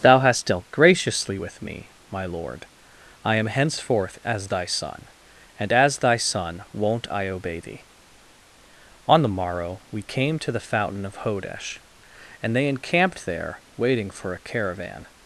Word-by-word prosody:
"Thou 130 0 +11
hast 130 -2 +4
dealt 90 0 -1
graciously 160 - +5
with 95 - -9
me, - - -12 0.2
my 95 -1 -6
lord, 85 -2 -9 0.6
I 110 - +3
am 110 0 +2
henceforth 135 -6 0
as 105 -5 -3
thy - - -2
son, - - -4 0.5
and 105 +2 -2
as 135 +3 +6
thy 120 -3 +4
son 85 -5 -1
won't 105 +3 -2
I 100 -1 -2
obey 90 -3 -6
thee." 85 - -14 1.2
On 155 +1 +8
the 135 - +2
morrow 90 -1 -4
we 105 -1 -7
came 135 +9 -1
to - - -3
the - - -3
fountain 100 -3 -2
of 100 - -12
Hodesh, 100 -4 -6 0.6
and 115 +1 -1
they 135 +3 +3
encamped 175 +7 +2
there, - - -6 0.2
waiting 120 -5 +1
for 95 0 -8
a - - -11
caravan. - - -6
110 Hz, 155 wpm, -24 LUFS, 95-130 Hz, 1.2 s, Thou